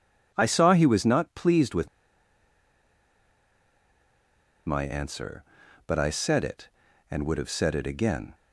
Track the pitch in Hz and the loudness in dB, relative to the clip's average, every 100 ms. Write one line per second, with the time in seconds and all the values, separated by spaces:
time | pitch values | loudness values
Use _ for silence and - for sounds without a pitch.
0 | _ _ _ - 117 - 170 185 156 104 | _ _ _ -2 0 4 6 6 6 4
1 | 113 135 165 - 175 170 127 87 78 _ | 4 2 0 -2 2 2 2 -2 -4 _
2 | _ _ _ _ _ _ _ _ _ _ | _ _ _ _ _ _ _ _ _ _
3 | _ _ _ _ _ _ _ _ _ _ | _ _ _ _ _ _ _ _ _ _
4 | _ _ _ _ _ _ - 71 69 71 | _ _ _ _ _ _ -6 -4 -4 -6
5 | 73 - 53 - _ _ - - - 76 | -8 -10 -12 -14 _ _ -20 -20 -4 -2
6 | 73 - - 147 71 - - _ _ _ | -2 -2 -2 -2 -2 -10 -20 _ _ _
7 | _ 73 73 71 69 - 87 71 67 71 | _ -6 -4 -4 -6 -4 -2 -2 -8 -4
8 | 113 69 50 - _ | -4 -4 -8 -20 _